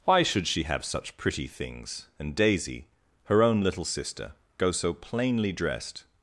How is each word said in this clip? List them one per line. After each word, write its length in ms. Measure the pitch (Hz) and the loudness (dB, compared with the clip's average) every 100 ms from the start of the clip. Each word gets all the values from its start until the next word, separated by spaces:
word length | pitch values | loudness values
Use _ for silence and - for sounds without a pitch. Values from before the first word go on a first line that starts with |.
Why 200 | - 185 | 4 4
should 240 | 170 101 82 | 4 0 0
she 160 | - | -4
have 200 | 76 69 | -2 -4
such 340 | - 69 - - | -2 -6 -8 -4
pretty 300 | 98 78 65 | -4 -4 -8
things, 600 | - 64 60 57 - - _ | -8 -10 -10 -12 -14 -16 _
and 180 | 76 | -6
Daisy, 520 | 73 107 92 - 60 - _ _ _ | 4 4 4 -2 -12 -16 _ _ _
her 180 | - 104 | 2 4
own 180 | 117 107 | 6 4
little 240 | 95 87 | 2 0
sister, 480 | 82 - 64 - 50 - _ - | -6 -6 -8 -10 -12 -14 _ 0
go 140 | 92 | 0
so 220 | 90 110 | 2 -2
plainly 600 | - - 120 127 117 104 | -4 -8 -4 0 0 0
dressed 520 | 85 82 58 - - _ _ | 0 -4 -4 -10 -16 _ _